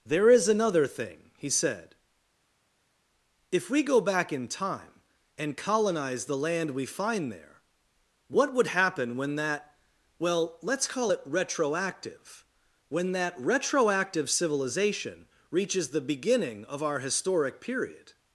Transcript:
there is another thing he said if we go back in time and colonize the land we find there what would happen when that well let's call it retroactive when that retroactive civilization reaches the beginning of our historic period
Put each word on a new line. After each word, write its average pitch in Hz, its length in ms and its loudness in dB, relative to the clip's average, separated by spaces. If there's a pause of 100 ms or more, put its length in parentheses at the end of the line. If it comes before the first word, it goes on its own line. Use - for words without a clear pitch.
there 185 260 6
is 226 160 8
another 208 400 4
thing 98 500 -10
he 143 120 -8
said 110 460 -2 (1600)
if - 180 -2
we 285 140 2
go 262 160 4
back 185 320 0
in 127 160 -4
time 127 540 -8 (360)
and 151 200 -6
colonize 170 680 0
the 143 120 -2
land 160 340 -2
we 131 140 -4
find 190 480 -4
there 76 300 -20 (680)
what 269 240 2
would 247 140 2
happen 160 500 0
when 143 180 -2
that 151 300 -4 (540)
well 170 420 0
let's 262 240 -2
call 240 260 -2
it 175 140 0
retroactive 160 1160 -4 (460)
when 180 240 0
that 175 260 -2
retroactive 196 880 2
civilization 139 1000 -2 (200)
reaches 185 420 -2
the 151 100 -2
beginning 139 640 0
of 143 180 -8
our 143 160 -2
historic 139 640 -2
period 165 500 -6 (240)